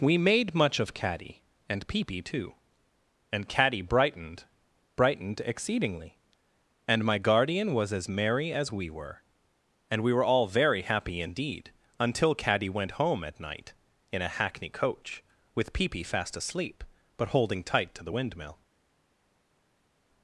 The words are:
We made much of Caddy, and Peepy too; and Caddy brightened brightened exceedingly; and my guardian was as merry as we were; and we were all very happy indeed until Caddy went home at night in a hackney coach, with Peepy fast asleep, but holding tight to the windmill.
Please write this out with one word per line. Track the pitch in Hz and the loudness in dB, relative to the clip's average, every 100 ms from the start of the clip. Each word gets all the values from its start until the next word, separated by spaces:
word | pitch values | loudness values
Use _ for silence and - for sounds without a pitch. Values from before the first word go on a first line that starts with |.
We | 139 175 | 6 6
made | 175 226 220 | 6 4 2
much | 165 147 - | 4 4 4
of | 107 | -2
Caddy, | - 98 85 - - _ _ _ | -2 -4 -4 -10 -18 _ _ _
and | 101 | -4
Peepy | - 208 - 90 | -2 -4 -2 -6
too; | - 139 92 - _ _ _ _ _ _ _ | -4 -6 -6 -12 _ _ _ _ _ _ _
and | 104 - | -6 0
Caddy | - 135 113 | 4 4 2
brightened | 90 123 143 90 80 82 - _ _ _ _ | 2 4 4 0 -14 -14 -18 _ _ _ _
brightened | - 127 - 95 107 | 2 2 2 -6 -4
exceedingly; | - 113 - 240 139 85 80 _ _ _ _ _ _ _ - | -4 -4 -4 -2 -2 -4 -12 _ _ _ _ _ _ _ 0
and | 113 | 2
my | 110 104 | 2 2
guardian | 107 110 139 180 214 | 4 6 4 0 0
was | 123 104 | 0 0
as | 101 90 | -2 -2
merry | 98 107 123 165 | 0 2 0 -2
as | 139 143 | -4 -4
we | 107 85 | -4 -6
were; | 78 73 - _ _ _ _ _ _ _ | -8 -12 -14 _ _ _ _ _ _ _
and | 110 | 0
we | 117 | 2
were | 120 | 2
all | 117 131 107 | 4 4 4
very | 104 151 104 | 4 4 2
happy | - 107 - 87 | 0 -2 0 -6
indeed | 85 90 147 85 - _ _ _ | -6 -6 -8 -8 -14 _ _ _
until | 120 - 160 | 0 4 2
Caddy | 147 - 101 98 | 4 2 2 0
went | 101 98 - | -2 -4 0
home | 160 120 | 0 0
at | 76 - | -4 -10
night | 78 73 - - _ _ _ | -12 -12 -14 -20 _ _ _
in | 95 | -4
a | 87 | -4
hackney | - 104 - 85 | -2 -2 -2 -12
coach, | - 131 - - - _ _ _ | -2 -2 -2 -12 -16 _ _ _
with | - - | -4 -2
Peepy | - 185 90 | -2 -2 -2
fast | 85 101 87 | -4 -4 -4
asleep, | - - 175 165 - - _ _ | -8 -6 -6 -6 -8 -18 _ _
but | - 120 | -6 2
holding | 143 107 95 | 2 2 -2
tight | - 127 87 | 0 0 0
to | - | -8
the | 82 | -6
windmill. | 98 127 85 76 - _ _ _ _ _ _ _ _ _ _ _ _ _ _ _ _ | -4 -6 -8 -14 -14 _ _ _ _ _ _ _ _ _ _ _ _ _ _ _ _